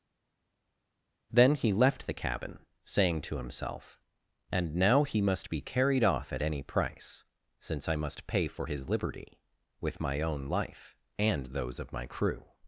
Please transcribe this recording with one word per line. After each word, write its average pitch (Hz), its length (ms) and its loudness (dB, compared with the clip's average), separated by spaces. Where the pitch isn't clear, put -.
Then 123 240 8
he 113 180 2
left 123 340 4
the - 80 -4
cabin, - 460 -6
saying 87 380 2
to - 140 -4
himself, - 640 -6
"And 87 240 -2
now 107 300 4
he 110 160 0
must 98 280 0
be 78 120 -2
carried 131 420 0
off 76 300 2
at 69 100 -2
any 76 200 -2
price, - 600 -4
since 78 300 -4
I 80 80 2
must 76 300 -4
pay 87 220 0
for - 180 -6
his 69 240 -6
liberty - 520 -4
with 78 200 -4
my 71 200 0
own 76 260 -2
life - 500 -4
and 90 280 0
those 64 320 -4
of 67 140 -8
my 60 140 -6
crew." - 420 -2